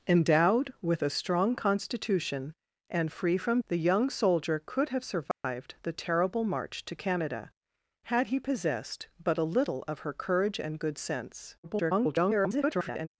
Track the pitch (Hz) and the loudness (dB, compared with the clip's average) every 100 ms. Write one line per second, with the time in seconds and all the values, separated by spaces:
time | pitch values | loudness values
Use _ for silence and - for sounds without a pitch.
0 | - 175 165 156 170 233 277 - 170 170 | 6 4 6 6 6 4 0 -4 -2 0
1 | 143 - - 175 202 247 202 202 - 240 | 0 -2 0 2 2 2 0 0 -2 -6
2 | - 190 - 139 139 - _ _ _ 175 | 0 0 0 -6 -6 -12 _ _ _ -2
3 | 160 - 175 180 - 247 - 175 165 190 | -2 -2 0 2 2 0 0 2 4 4
4 | 269 - 202 170 160 156 - - 294 254 | 2 2 2 4 2 -4 -2 -2 -2 -4
5 | - 170 - - 131 123 - - 170 165 | -4 -6 -4 -6 -4 -6 -10 -10 -8 -6
6 | - 170 185 226 220 139 101 - - 170 | -2 2 2 0 -2 -2 -4 -10 -10 -6
7 | 196 180 156 117 - _ _ _ _ _ | -2 -2 -2 -4 -10 _ _ _ _ _
8 | - 240 202 262 269 247 165 117 131 - | -2 0 0 -2 -2 0 0 -2 -6 -14
9 | - _ - 165 160 196 269 131 - 151 | -16 _ 0 0 2 2 0 -2 -6 -6
10 | 151 - - 180 208 202 156 156 156 147 | -6 -8 0 2 2 -2 -6 -4 -4 -4
11 | - 139 117 - - - 165 208 165 190 | -4 -4 -6 -14 -20 -18 -6 -2 0 2
12 | 240 147 185 214 196 254 285 196 - 120 | 2 2 2 2 2 2 0 0 -2 -6
13 | 160 | -6